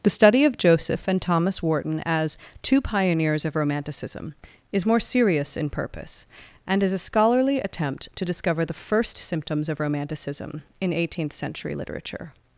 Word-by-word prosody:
The 205 - +6
study 220 +7 +7
of 290 -5 +2
Joseph 165 +1 +3
and 185 -1 +1
Thomas 175 +2 +1
Warton 155 -1 -1
as 160 -2 0 0.3
"two 270 +1 +4
pioneers 165 - +1
of 160 - -4
romanticism" 145 +1 -4 0.4
is 195 -2 0
more 230 +1 +4
serious 195 - +2
in 150 - -3
purpose, - - -8 0.4
and 190 +1 +1
is 195 -1 +2
a 190 - 0
scholarly 245 +8 +3
attempt 155 - -4
to 190 - -4
discover 170 -2 -1
the 165 - -7
first 215 +7 0
symptoms 155 -2 -2
of 155 -2 -4
romanticism 150 0 -5 0.2
in 185 -2 -1
eighteenth 165 -2 -3
century - - -6
literature. - - -9
165 Hz, 160 wpm, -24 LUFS, 155-195 Hz, 0.4 s, study